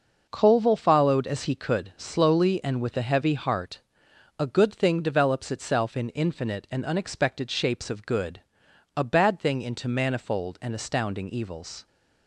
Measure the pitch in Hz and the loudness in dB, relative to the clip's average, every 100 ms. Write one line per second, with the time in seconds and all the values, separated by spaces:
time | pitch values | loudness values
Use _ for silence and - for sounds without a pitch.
0 | _ _ _ - 214 233 226 214 - 156 | _ _ _ 4 6 6 4 2 4 6
1 | 143 135 131 139 - 135 - 113 90 - | 6 2 0 -6 -4 -4 0 -2 -2 -16
2 | - - 160 165 185 190 139 127 120 131 | -8 2 4 4 2 0 -2 -2 -2 -4
3 | 117 139 156 143 - 104 90 - _ _ | 0 0 0 -2 -2 -4 -6 -16 _ _
4 | _ _ _ - 143 - 214 - 185 165 | _ _ _ -6 -2 2 2 2 0 2
5 | 160 147 139 131 - 131 - 127 113 127 | 0 2 2 0 -4 -8 0 0 0 -4
6 | 117 - 160 - 117 101 _ 131 127 170 | -6 -2 -2 -2 -4 -4 _ -6 -4 -4
7 | - - 139 - 127 - 139 120 - 107 | -6 -2 -2 -2 -6 -2 -2 -2 -6 -10
8 | - 117 87 85 _ _ _ _ _ - | -2 -2 -2 -10 _ _ _ _ _ -6
9 | 127 165 202 190 156 131 120 117 127 123 | 2 4 4 2 -2 -2 -4 -6 -4 -2
10 | 131 127 - 104 90 92 123 110 - 131 | -2 -2 -2 -4 -4 -8 -8 -8 -4 -2
11 | 107 98 95 120 107 82 85 - _ _ | -2 -4 -6 -6 -8 -10 -14 -18 _ _
12 | _ _ | _ _